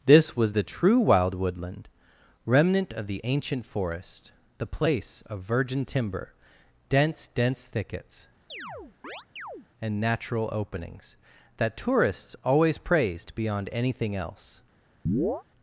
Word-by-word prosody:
This 155 Hz, +3 st, +9 dB
was 110 Hz, -3 st, +1 dB
the 105 Hz, -1 st, +2 dB
true 200 Hz, -, +4 dB
wild 95 Hz, -, +5 dB
woodland, 90 Hz, +1 st, -5 dB, 0.6 s
remnant 180 Hz, +10 st, +4 dB
of 110 Hz, -2 st, -7 dB
the 100 Hz, -1 st, -6 dB
ancient 135 Hz, -1 st, -1 dB
forest, 90 Hz, -5 st, -6 dB, 0.3 s
the -, -, -4 dB
place -, -, -1 dB
of 105 Hz, -4 st, -9 dB
virgin 130 Hz, +5 st, -1 dB
timber, 105 Hz, -9 st, -4 dB, 0.5 s
dense 145 Hz, +3 st, +2 dB
dense 125 Hz, +1 st, -1 dB
thickets, 115 Hz, -5 st, -8 dB, 1.5 s
and 110 Hz, -2 st, -3 dB
natural 115 Hz, 0 st, -1 dB
openings, 100 Hz, -5 st, -8 dB, 0.4 s
that -, -, -1 dB
tourists -, -, +1 dB
always 150 Hz, +3 st, +5 dB
praised 105 Hz, -, 0 dB
beyond 105 Hz, -4 st, -3 dB
anything 120 Hz, -3 st, -2 dB
else. 90 Hz, -4 st, -8 dB
115 Hz, 110 wpm, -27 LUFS, 100-135 Hz, 1.5 s, This